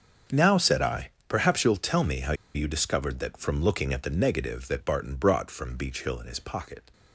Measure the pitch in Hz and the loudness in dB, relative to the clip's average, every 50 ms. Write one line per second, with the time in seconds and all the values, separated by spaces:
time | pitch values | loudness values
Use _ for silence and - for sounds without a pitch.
0 | _ _ _ _ _ _ 139 139 165 196 202 180 - - - - - 62 - - | _ _ _ _ _ _ 4 6 6 6 6 6 4 4 2 2 2 -2 -2 -4
1 | - - _ _ _ _ - - - 175 170 - - 123 104 98 - - - 175 | -8 -12 _ _ _ _ 0 2 4 2 2 4 4 2 2 2 0 0 0 2
2 | 151 90 67 65 65 69 76 - _ _ - 73 76 73 73 73 - - - 73 | 2 2 0 -2 -2 -2 -4 -4 _ _ -4 -2 -2 -2 -2 -4 -2 0 0 -2
3 | 67 71 64 62 - - - - - - 73 71 80 - - - 73 67 67 67 | 0 -2 -4 -4 -6 -8 -8 -6 -4 -2 0 2 2 2 2 2 -2 -2 -2 -4
4 | - 69 69 87 127 135 - - 58 62 57 60 62 - 71 67 - - 90 69 | -4 -2 0 2 2 2 0 -2 -4 -4 -8 -8 -6 -6 -6 -4 -2 -2 -2 -2
5 | 60 65 67 65 98 98 90 - - - - - 65 62 62 62 67 65 65 - | -2 -6 -6 2 2 4 4 2 -2 -6 -10 -10 -8 -8 -6 -6 -6 -6 -6 -6
6 | - 67 64 58 60 57 60 - - - - 98 - - - - _ - _ _ | -6 -6 -6 -6 -8 -12 -12 -12 -10 -8 -8 -8 -8 -10 -16 -18 _ -20 _ _
7 | _ _ | _ _